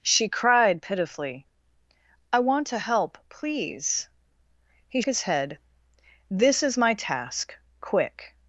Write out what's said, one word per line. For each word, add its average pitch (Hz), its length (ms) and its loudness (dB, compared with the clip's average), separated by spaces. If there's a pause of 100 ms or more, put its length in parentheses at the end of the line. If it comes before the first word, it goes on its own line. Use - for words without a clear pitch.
She - 260 2
cried 233 520 4
pitifully: 147 640 -6 (880)
"I 247 60 4
want 269 280 2
to 233 120 -4
help. 208 500 -2
Please...." - 760 -6 (800)
He 254 180 -2
his 262 180 -2
head. 143 360 -2 (720)
"This 247 320 4
is 262 140 0
my 226 180 4
task. 127 600 -6 (260)
Quick." - 540 -2 (140)